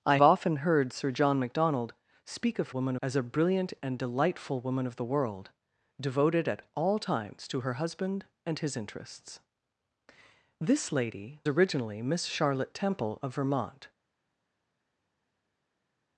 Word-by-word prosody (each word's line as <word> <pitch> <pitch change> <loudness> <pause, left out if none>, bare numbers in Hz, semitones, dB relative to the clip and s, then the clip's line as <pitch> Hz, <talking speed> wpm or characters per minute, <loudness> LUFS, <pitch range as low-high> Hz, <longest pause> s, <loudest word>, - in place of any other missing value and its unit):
I 145 -1 +7
often 165 +2 +8
heard 145 -3 +3
Sir 140 +1 -2
John 140 +1 +4
Macdonald 130 -2 +1 0.3
speak 235 -3 -3
of 170 - -1
woman 130 0 -2
as 135 +1 -3
a 135 - +3
brilliant 180 +9 +1
and 130 -2 -4
delightful 135 +2 -1
woman 130 +1 -2
of 120 -1 -7
the 125 - -4
world, 120 -7 -2 0.5
devoted 145 +4 +2
at - - -2
all 190 +8 +2
times 105 - -4
to 135 - -3
her 130 0 -2
husband 190 +6 -4 0.2
and 160 -3 -3
his 145 -4 -3
interests. 110 -4 -11 1.2
This 260 - +2
lady 120 +1 -3
originally 145 - +2
Miss 165 +7 0
Charlotte 140 -4 0
Temple 125 - -2
of 135 -2 -5
Vermont. 135 -6 -2
140 Hz, 135 wpm, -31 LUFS, 125-165 Hz, 1.2 s, often